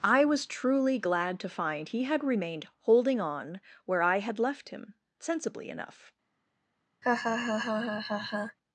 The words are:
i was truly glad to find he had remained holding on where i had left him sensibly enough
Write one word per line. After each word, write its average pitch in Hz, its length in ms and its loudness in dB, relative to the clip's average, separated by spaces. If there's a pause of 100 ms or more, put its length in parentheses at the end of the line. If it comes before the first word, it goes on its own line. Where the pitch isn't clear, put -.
i 254 220 6
was 294 220 0
truly 262 500 2
glad 180 440 0
to 190 80 -8
find 156 380 -4
he 240 180 -4
had 294 180 -2
remained 180 440 -2 (140)
holding 240 400 6
on 156 380 -6 (260)
where 180 160 0
i 180 160 4
had 202 220 -4
left 262 300 -2
him - 260 -16 (240)
sensibly - 500 -6
enough - 420 -12 (2750)